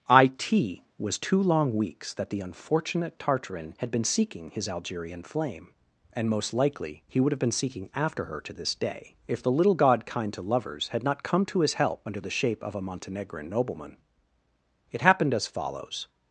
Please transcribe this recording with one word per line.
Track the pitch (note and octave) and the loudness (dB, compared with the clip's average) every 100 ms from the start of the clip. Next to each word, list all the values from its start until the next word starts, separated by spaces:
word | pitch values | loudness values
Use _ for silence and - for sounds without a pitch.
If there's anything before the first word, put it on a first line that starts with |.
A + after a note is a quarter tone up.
| - | 10
I | B2+ C3 C3 | 10 10 2
T | - G#3+ A2 E2+ _ - | 0 2 2 -4 _ -6
was | G#2 - | -4 -4
two | - F#3+ | 0 2
long | F#3+ D#3+ C#3+ | 4 4 2
weeks | G#2+ G2+ - - | 2 -2 -4 -12
that | - G2 | -8 -4
the | G2+ | -4
unfortunate | F#2 F2+ - D#3+ D#3+ E3+ E3+ _ | -6 -12 0 0 0 -4 -4 _
Tartarin | - C3 - F2 D#2+ - | 0 0 -2 -8 -8 -8
had | A#2+ | -2
been | A#2 | 0
seeking | A2+ - A3 F2 D#2+ | 0 0 0 -4 -8
his | A2 G#2 | -6 -6
Algerian | F2 E2+ F2 E2 F2 | -6 -6 -8 -8 -10
flame, | E2+ D3+ D#3 E2 F2 _ _ _ _ | -6 -4 -4 -6 -16 _ _ _ _
and | - A2+ | -4 0
most | G#2+ - | 0 -2
likely | A2+ C#3+ - D#2+ D2+ _ | 0 0 -2 -10 -10 _
he | B2+ | 2
would | C3+ | 2
have | C3+ | 2
been | B2 | 0
seeking | - C3 - F#2+ | 0 -4 -6 -8
after | C3+ D#3 - | -4 -4 -4
her | D#2+ D2+ | -8 -8
to | - | -10
this | - D#2 | -8 -6
day | - A2 - - _ - | -4 -4 -6 -14 _ -6
if | A#2+ | -2
the | C3 | 0
little | C3+ F#3+ | 4 4
god | F3 C#3 A#2+ - | 6 6 6 2
kind | B2 G#2+ | -4 -4
to | G2+ | -4
lovers | F#2 B2 C#2+ D2+ - | 0 -2 -2 -10 -4
had | A#2 | -2
not | B2+ C#3 | -2 -4
come | - F3 G3 | 0 0 2
to | F#3 | 2
his | D3+ | 0
help | - C3 E2 | 2 0 0
under | A2+ G#2 | -8 -8
the | F#2 | -6
shape | - B2+ G#2+ | -2 -2 -2
of | G#2 | -6
a | G2 | -6
Montenegrin | F#2 F#2 - G2 F#2+ E2 D2+ | -8 -8 -8 -8 -8 -10 -4
nobleman. | G#2+ B2 D#2 D2 - _ _ _ _ _ _ _ _ _ | -2 -2 -6 -12 -16 _ _ _ _ _ _ _ _ _
It | A#2 | 2
happened | D#3+ F#3 D3+ | 4 4 2
as | A2+ - | 0 -4
follows. | - C#2 C#2 - - - _ _ | -6 -6 -6 -10 -12 -12 _ _